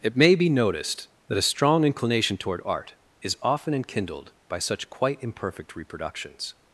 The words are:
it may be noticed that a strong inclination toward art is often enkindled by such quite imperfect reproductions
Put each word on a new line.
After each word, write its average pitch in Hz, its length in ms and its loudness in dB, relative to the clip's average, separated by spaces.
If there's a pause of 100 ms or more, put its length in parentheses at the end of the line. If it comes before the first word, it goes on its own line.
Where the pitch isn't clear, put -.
it 120 160 0
may 160 160 8
be 175 160 4
noticed 104 600 0 (180)
that 107 80 -2
a 98 60 2
strong 156 420 2
inclination 117 540 0
toward 92 260 -4
art 85 320 -4 (260)
is 92 200 -4
often 147 320 0
enkindled 92 580 -6 (160)
by 87 100 -4
such - 320 -4
quite 135 320 -2
imperfect 101 540 -8
reproductions 78 800 -10 (200)